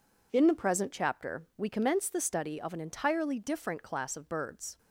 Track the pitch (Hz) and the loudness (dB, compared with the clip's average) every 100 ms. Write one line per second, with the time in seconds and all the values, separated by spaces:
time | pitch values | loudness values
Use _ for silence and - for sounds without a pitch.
0 | _ _ _ 247 320 311 196 185 202 - | _ _ _ 6 6 6 2 2 0 0
1 | 156 - - 104 160 - 202 - 165 381 | 0 0 -6 -8 -10 -6 -4 0 2 2
2 | - 359 - 170 151 151 165 175 160 - | 0 -2 -2 -2 -2 -4 -6 -6 -8 0
3 | 285 330 302 254 202 320 - 165 - 147 | 2 2 0 -2 -2 -4 -4 -6 -4 -4
4 | 131 160 147 165 139 - - - _ | -4 -8 -4 -4 -4 -8 -14 -14 _